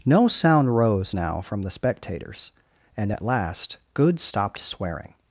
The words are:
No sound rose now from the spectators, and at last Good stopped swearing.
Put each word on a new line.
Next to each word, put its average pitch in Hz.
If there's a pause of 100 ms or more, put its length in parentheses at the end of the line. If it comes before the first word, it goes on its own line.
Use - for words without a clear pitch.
No 190
sound 151
rose 107
now 85
from 101
the 95
spectators, - (440)
and 104
at 104
last 101 (160)
Good 165
stopped -
swearing. - (160)